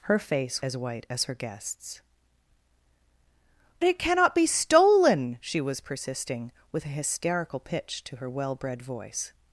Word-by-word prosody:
Her 210 - +3
face 135 -10 -3
as 130 -1 -4
white 120 -2 -7
as 125 -1 0
her 135 - -7
guest's." 115 -4 -9 1.8
It 360 0 +4
cannot 350 +1 +4
be 335 -2 +4
stolen,'' 315 - +6
she 165 - -3
was 135 -2 -4
persisting, 130 -3 -7 0.2
with 155 +1 -5
a 145 -1 -8
hysterical 165 +1 -2
pitch 165 +6 -7
to 135 - -12
her 130 +1 -9
well 135 +1 -4
bred 130 -2 -8
voice. 125 -4 -7
135 Hz, 145 wpm, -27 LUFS, 125-175 Hz, 1.8 s, stolen